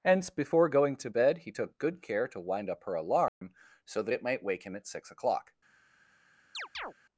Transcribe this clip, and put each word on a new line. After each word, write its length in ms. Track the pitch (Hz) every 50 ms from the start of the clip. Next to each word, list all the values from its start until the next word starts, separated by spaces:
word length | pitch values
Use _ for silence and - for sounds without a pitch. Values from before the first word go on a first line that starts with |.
| -
Hence, 260 | 196 185 190 180 -
before 380 | _ - 143 - - 165 170
going 300 | 160 139 139 143 143 135
to 120 | - -
bed 320 | 123 104 117 120 139 170 170
he 120 | - 110
took 280 | 101 - - - _ _
good 220 | - 156 185 180
care 240 | - - 104 104 123 131
to 120 | - 98
wind 300 | 85 90 92 101 104 92
up 140 | 87 - -
her 100 | 104 92
alarm 560 | 82 80 90 123 170 165 117 _ _ 92 90 _ _ - - - _ _
so 180 | - - 107
that 120 | 101 107
it 100 | 123 -
might 220 | - 123 127 - 90
wake 200 | 98 92 90 -
him 120 | 98 92
at 100 | 101 _
six 240 | - - 80 _ -
o'clock. 460 | - - - 127 95 - - - _ _ _ _ _ _ _ _ _ _ _ _ _ _ _ _ _ _ _ _ _ - - - _ - - - - _ _ _ _